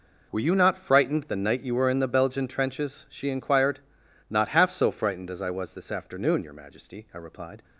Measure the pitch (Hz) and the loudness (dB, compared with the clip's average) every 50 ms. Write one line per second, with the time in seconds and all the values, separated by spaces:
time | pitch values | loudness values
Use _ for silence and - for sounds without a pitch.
0 | _ _ _ _ _ _ - 107 120 156 190 196 180 185 180 - - - 135 139 | _ _ _ _ _ _ -4 -2 0 2 2 4 4 4 2 0 2 6 6 6
1 | 139 - 147 156 - - 104 98 98 104 120 131 131 127 120 123 131 131 131 135 | 6 4 0 -4 -2 -2 -4 -2 0 0 0 0 -2 -2 0 2 2 2 2 0
2 | 135 123 120 131 131 131 127 139 135 123 - - 135 131 123 - 147 135 - - | 0 2 2 2 2 2 0 -2 -4 -2 -2 -2 -4 -2 -2 -4 -6 -6 -6 -14
3 | - _ - - - 143 135 131 - - 143 135 135 139 139 - _ _ _ _ | -20 _ -12 -6 -4 -4 -4 -4 0 2 2 4 4 2 0 -4 _ _ _ _
4 | _ _ _ _ _ _ 107 110 98 - - 160 180 180 - - 135 110 - - | _ _ _ _ _ _ 0 0 0 4 4 4 4 4 4 2 2 2 2 0
5 | 113 104 95 87 95 92 90 87 95 90 90 95 92 - - 92 - - 107 95 | -2 -2 -2 -2 -6 -8 -6 -4 -4 -4 -2 -4 -4 -6 -8 -12 -8 -6 -6 -6
6 | - _ - 92 101 143 175 131 85 76 73 76 73 71 - - - - 92 104 | -6 _ -8 -2 0 0 0 0 -2 -6 -12 -16 -18 -18 -18 -18 -18 -14 -16 -16
7 | 110 _ - 87 82 80 - - 87 82 95 113 _ _ _ | -16 _ -14 -14 -12 -12 -12 -12 -12 -12 -12 -16 _ _ _